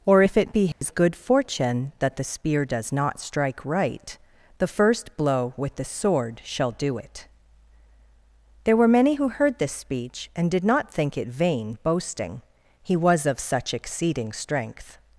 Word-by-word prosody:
or 195 -1 +9
if 195 +3 +4
it 210 - +3
be 205 -3 +4
his 150 -4 -4
good 175 -1 +3
fortune 135 - +1
that 135 -1 0
the 135 - -4
spear 145 +1 -1
does 120 -2 -4
not 140 +1 -1
strike 140 -4 -3
right, - - -3 0.4
the 185 - +1
first 215 +4 +2
blow 130 -4 0
with 140 +1 -5
the 130 - -6
sword 135 - -1
shall 130 -4 -2
do 135 +2 -3
it. 110 - -13 1.4
There 225 - +5
were 235 0 +6
many 250 +6 +6
who 285 -2 0
heard 290 +2 +1
this 145 -2 -1
speech, 125 -2 -7
and 170 0 +1
did 185 +1 0
not 245 +7 +2
think 155 -5 -2
it - - -4
vain 120 -5 -1
boasting, 165 +1 -3 0.4
he 185 - 0
was 170 -3 +4
of 135 -4 +1
such 125 - -2
exceeding 120 -2 -3
strength. 135 -2 -6
150 Hz, 170 wpm, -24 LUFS, 130-195 Hz, 1.4 s, or